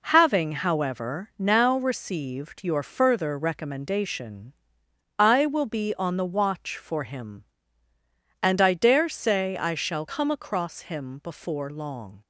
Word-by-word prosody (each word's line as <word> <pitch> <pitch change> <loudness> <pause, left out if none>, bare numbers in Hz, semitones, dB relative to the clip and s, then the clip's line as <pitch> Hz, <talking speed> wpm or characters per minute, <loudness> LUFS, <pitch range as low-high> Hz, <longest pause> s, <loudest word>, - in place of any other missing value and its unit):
Having, 295 - +6
however, 150 - -2
now 225 +6 +4
received 160 - -5
your 155 -5 -1
further 230 - +1
recommendation, 140 - -5 0.6
I 230 +7 +7
will 295 -1 -1
be 215 -1 -2
on 180 -1 -1
the 185 - 0
watch 195 0 -1
for 155 -2 -5
him, 120 -6 -12 1.0
and 185 +1 +3
I 190 -1 +7
dare 255 - +5
say 190 -9 0
I 170 -2 -2
shall 155 -1 -3
come 295 - -2
across 185 - -4
him 140 -5 -9
before 150 -3 -6
long." 125 -10 -10
175 Hz, 125 wpm, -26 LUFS, 145-210 Hz, 1.0 s, I